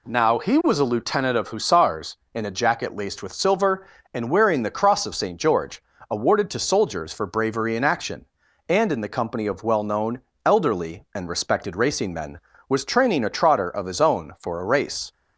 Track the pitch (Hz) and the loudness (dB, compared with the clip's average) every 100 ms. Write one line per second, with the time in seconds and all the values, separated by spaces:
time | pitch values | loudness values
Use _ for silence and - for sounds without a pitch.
0 | 117 120 113 117 - 285 330 156 135 120 | -2 2 4 2 2 2 4 2 2 2
1 | - 147 131 120 98 110 - 175 139 80 | 0 -2 2 0 -2 -6 2 4 4 0
2 | - - _ 117 104 95 117 117 - 104 | -10 -16 _ -8 -6 0 0 0 -4 -6
3 | 101 - 98 - 190 185 196 190 - - | -8 -8 -12 -2 0 2 2 0 -6 -20
4 | _ 123 117 180 220 151 104 - 202 202 | _ -6 0 2 4 2 -2 2 2 2
5 | 104 - 95 87 160 120 69 - _ _ | -2 -4 -6 0 2 2 0 -14 _ _
6 | - 110 127 208 196 - - 196 180 95 | -8 -2 2 2 0 -4 0 2 2 -2
7 | 78 - 98 110 110 110 110 113 139 170 | -8 -8 -4 -2 -2 -2 -2 0 0 -2
8 | - 73 - _ _ _ - 190 220 127 | -6 -10 -14 _ _ _ -2 0 2 -2
9 | 104 - 113 117 107 95 110 110 104 107 | -2 -2 -2 -2 -2 -2 0 0 0 -2
10 | 110 123 _ _ 156 208 156 95 82 82 | -2 -6 _ _ 2 4 2 0 -4 -10
11 | _ 101 87 85 - 107 101 87 131 143 | _ -10 -6 -8 -2 -2 -2 -2 -2 0
12 | 101 80 73 76 _ _ _ 131 - 240 | -6 -6 -10 -12 _ _ _ -2 2 2
13 | 254 160 104 - 165 131 87 - 92 90 | 2 2 0 2 4 4 0 -4 -6 2
14 | 156 110 76 - 92 85 95 139 101 - | 2 2 -6 -10 -8 -6 0 0 0 -6
15 | - _ _ | -12 _ _